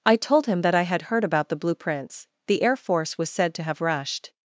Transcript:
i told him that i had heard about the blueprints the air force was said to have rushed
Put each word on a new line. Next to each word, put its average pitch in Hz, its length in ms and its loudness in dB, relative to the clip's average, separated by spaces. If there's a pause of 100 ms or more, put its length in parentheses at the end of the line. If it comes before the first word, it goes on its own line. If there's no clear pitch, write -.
i 220 100 8
told 294 320 2
him 180 140 0
that 175 120 2
i 175 100 4
had 175 200 -2
heard 226 200 -2
about 156 260 0
the 160 60 -2
blueprints 156 720 -6 (200)
the 202 160 2
air 247 120 2
force 165 440 -2
was 165 120 -2
said 170 260 -2
to 170 80 -8
have 156 180 -4
rushed 156 500 -4 (220)